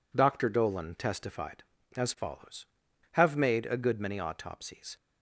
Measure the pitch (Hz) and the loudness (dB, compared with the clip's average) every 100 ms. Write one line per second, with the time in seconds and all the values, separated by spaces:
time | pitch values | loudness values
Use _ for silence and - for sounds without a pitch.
0 | _ 127 135 - 117 113 113 92 82 85 | _ 4 4 4 0 2 2 0 -8 -4
1 | 113 98 - - 76 - _ _ _ - | -4 -4 -8 -8 -10 -10 _ _ _ -4
2 | 123 - 90 - - - - _ _ _ | -4 -4 -8 -8 -16 -18 -20 _ _ _
3 | _ - 165 143 135 113 113 123 120 110 | _ 2 4 4 2 2 0 0 0 0
4 | 101 101 82 78 90 82 - - - - | -4 -4 -6 -6 -12 -12 -14 -14 -16 -16
5 | _ _ | _ _